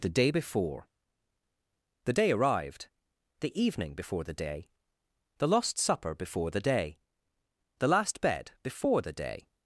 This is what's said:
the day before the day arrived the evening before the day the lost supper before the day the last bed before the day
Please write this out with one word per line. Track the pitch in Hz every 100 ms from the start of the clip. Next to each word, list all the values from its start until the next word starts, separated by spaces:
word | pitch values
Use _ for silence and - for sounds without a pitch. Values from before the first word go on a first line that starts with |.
the | 95
day | 85 131
before | 165 - 107 85 65 - _ _ _ _ _ _ _ _ _ _ _
the | -
day | 127 214
arrived | 110 135 101 71 - - _ _ _ _ _
the | 151
evening | - 233 - 80
before | 71 - 90
the | 80
day | 78 76 73 - _ _ _ _ _ _ _
the | 147
lost | 220 - -
supper | - 170 82
before | 78 90 92 82
the | 98
day | 135 127 78 - _ _ _ _ _ _ _ _
the | 131
last | 185 208 -
bed | 165 78 - _
before | 131 - 285 202
the | 80
day | 76 67 50 _ _